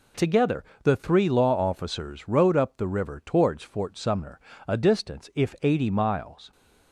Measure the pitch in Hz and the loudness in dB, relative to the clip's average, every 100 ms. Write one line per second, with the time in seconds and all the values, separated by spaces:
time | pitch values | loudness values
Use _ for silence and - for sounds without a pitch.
0 | _ - 170 202 247 90 - _ 147 135 | _ -4 0 2 2 -2 -8 _ 0 0
1 | - 175 190 123 127 113 95 95 87 - | 2 2 4 2 2 2 0 -2 -6 -8
2 | 73 71 - 123 185 156 131 - 95 98 | -10 -12 -2 2 4 2 -2 -4 -4 -2
3 | 92 71 - 165 143 78 - 107 95 - | -4 -10 -2 2 2 -2 -10 -8 -8 -4
4 | 120 98 71 - - - - 110 165 214 | -2 -2 -4 -16 -20 -16 -6 0 2 2
5 | - 71 - - 135 - 143 151 120 98 | -4 -14 -10 -4 -4 0 0 0 0 0
6 | 107 95 - - - _ _ _ _ | 0 -2 -8 -18 -20 _ _ _ _